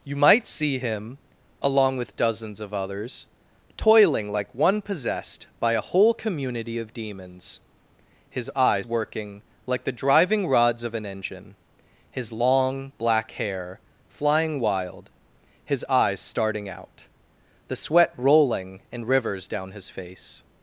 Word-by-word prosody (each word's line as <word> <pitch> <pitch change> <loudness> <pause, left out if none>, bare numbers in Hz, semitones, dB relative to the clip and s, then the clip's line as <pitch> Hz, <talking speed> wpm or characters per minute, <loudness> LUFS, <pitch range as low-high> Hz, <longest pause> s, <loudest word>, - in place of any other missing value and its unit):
You 140 0 -7
might 145 +11 +6
see 145 -4 +2
him, 115 +1 -5 0.4
along 135 -1 +3
with 120 - -6
dozens 110 -2 -1
of 105 -1 -9
others, 100 +4 -5 0.5
toiling 200 - +5
like 105 +1 -4
one 190 - +3
possessed 195 - -3
by 115 0 +2
a 115 - +1
whole 205 - +4
community 130 - -4
of 115 -1 -7
demons; 95 -6 -7 0.7
his 125 -2 -5
eyes 125 -6 +2
working 110 -3 -5 0.2
like 125 0 -2
the 125 - -4
driving 180 +8 +4
rods 120 -2 +3
of 120 -1 -5
an 110 -1 -4
engine, 95 0 -9 0.5
his 125 -3 -4
long, 130 +3 +1
black 110 -1 0
hair 95 -2 -6 0.3
flying 150 +1 0
wild, 95 -6 -3 0.6
his - - -1
eyes - - +2
starting 110 -2 -1
out, 95 -1 -13 0.6
the - - -4
sweat 170 +2 +4
rolling 125 -9 +3
in 120 -1 -8
rivers 115 -7 0
down 95 0 -6
his 100 -2 -3
face. 90 0 -6
115 Hz, 135 wpm, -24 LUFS, 105-135 Hz, 0.7 s, might